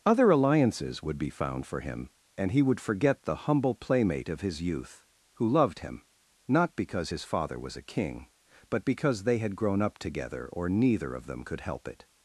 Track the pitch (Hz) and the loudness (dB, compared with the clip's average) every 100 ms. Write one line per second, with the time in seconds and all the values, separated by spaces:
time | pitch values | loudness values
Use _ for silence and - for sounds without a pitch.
0 | 202 226 233 151 135 151 123 - 65 64 | 4 6 8 8 6 6 6 4 -6 -4
1 | 76 73 71 - 69 65 67 69 67 60 | -6 -2 -4 -2 -4 -4 -6 -6 -6 -8
2 | 65 _ _ - 95 131 135 123 - 98 | -10 _ _ -6 0 2 2 2 0 0
3 | 139 135 - 78 - 147 131 117 - 127 | 2 0 -4 -4 2 2 2 -2 0 2
4 | 104 69 62 78 98 76 87 73 - - | 4 0 -4 -4 -4 -4 -4 -4 -6 -18
5 | _ _ _ _ 113 156 127 - - 60 | _ _ _ _ 0 2 2 -2 -12 -14
6 | _ _ _ _ - 147 175 - 98 95 | _ _ _ _ 0 2 2 -2 -4 -4
7 | 82 82 - 95 76 62 64 62 - - | -4 -6 -4 -4 -4 -6 -10 -12 -8 -6
8 | 85 58 65 _ _ - _ 117 139 123 | -6 -6 -16 _ _ -20 _ -4 -2 0
9 | 151 110 104 120 110 95 107 98 104 - | 0 0 0 0 -2 -2 0 2 0 -2
10 | 90 73 62 62 62 87 87 98 127 104 | -8 -6 -8 -10 -10 -6 -2 2 2 2
11 | 71 64 67 62 - 80 98 64 57 - | -4 -8 -10 -12 -8 -8 -8 -8 -10 -16
12 | - _ | -20 _